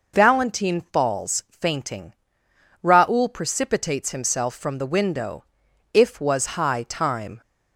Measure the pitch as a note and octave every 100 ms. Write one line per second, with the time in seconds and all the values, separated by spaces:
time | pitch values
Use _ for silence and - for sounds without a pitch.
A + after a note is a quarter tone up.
0 | _ G3 G#3+ C4 B3+ - G3 F3 - D#3
1 | B2 G2 F#2 - _ _ F3 C#3+ - G#2
2 | E2 _ _ _ _ _ _ _ E3+ F3+
3 | F3 A#3+ A#3+ - E3 - C4 F#3+ - C#3
4 | - C#3 B2 C3 B2 - D3+ C3+ C3+ F3+
5 | G3+ C3+ G#2 E2 _ _ _ _ _ G#3+
6 | A#3 - C#3+ C3+ - - D3+ B2 A#2 -
7 | D#3 A#2+ G2+ A2+ _ _ _